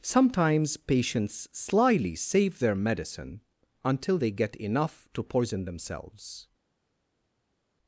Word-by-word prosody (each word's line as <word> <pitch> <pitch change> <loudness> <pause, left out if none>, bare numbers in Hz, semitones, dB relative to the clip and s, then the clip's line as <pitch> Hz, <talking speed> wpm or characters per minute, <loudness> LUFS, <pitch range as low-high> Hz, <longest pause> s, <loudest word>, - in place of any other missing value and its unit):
Sometimes 165 - +4
patients 125 -7 -1
slyly 210 - +3
save 190 - +1
their 110 -5 +2
medicine 110 +3 -4 0.4
until 135 +9 +1
they 115 -11 +1
get 105 0 -2
enough 150 +9 -3
to - - -4
poison 115 -6 -1
themselves. 95 - -11
125 Hz, 100 wpm, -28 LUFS, 105-165 Hz, 0.4 s, Sometimes